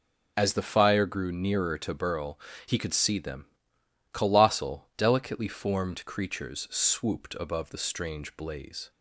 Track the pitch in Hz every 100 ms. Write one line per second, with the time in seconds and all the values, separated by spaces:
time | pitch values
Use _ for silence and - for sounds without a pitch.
0 | _ _ _ - 101 - - 113 104 104
1 | 98 98 92 87 95 101 87 78 - 73
2 | 90 82 73 73 - - - 117 101 -
3 | - 101 76 69 - _ _ _ _ _
4 | _ - 104 104 107 - 69 - _ -
5 | 107 131 - - 107 - 101 98 92 82
6 | - - 95 - 64 71 - - - -
7 | 113 95 - - 78 82 80 - - -
8 | 85 76 73 - 80 73 69 - - _